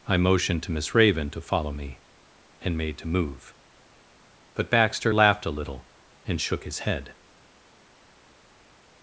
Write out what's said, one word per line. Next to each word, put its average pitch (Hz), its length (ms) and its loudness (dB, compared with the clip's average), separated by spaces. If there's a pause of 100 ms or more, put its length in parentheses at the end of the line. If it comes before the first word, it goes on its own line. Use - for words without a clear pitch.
I 95 100 2
motioned 90 460 2
to - 80 -6
Miss 78 240 -4
Raven 90 360 4
to - 100 -10
follow 78 300 -2
me, 71 300 -10 (580)
and 85 180 -4
made 78 220 -6
to - 80 -10
move. 82 480 -4 (1000)
But 98 160 -4
Baxter 113 440 2
laughed 107 340 4
a 80 60 -2
little 71 360 -8 (400)
and 85 140 -2
shook - 220 -4
his - 160 -10
head. 73 360 -6 (1900)